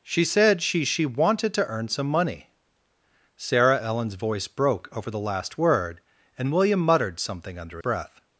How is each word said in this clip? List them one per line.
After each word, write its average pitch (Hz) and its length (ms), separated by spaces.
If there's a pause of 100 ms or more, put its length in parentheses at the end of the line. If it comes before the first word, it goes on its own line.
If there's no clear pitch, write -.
She - 220
said 208 360
she 165 220
she 156 220
wanted 170 480
to 202 140
earn 110 200
some 143 200
money." 147 480 (800)
Sarah 127 440
Ellen's 113 360
voice 107 320
broke 135 440
over 117 200
the 107 80
last 101 400
word, 98 420 (340)
and 131 160
William 190 280
muttered 151 400
something 90 400
under 82 200
breath. 90 420 (200)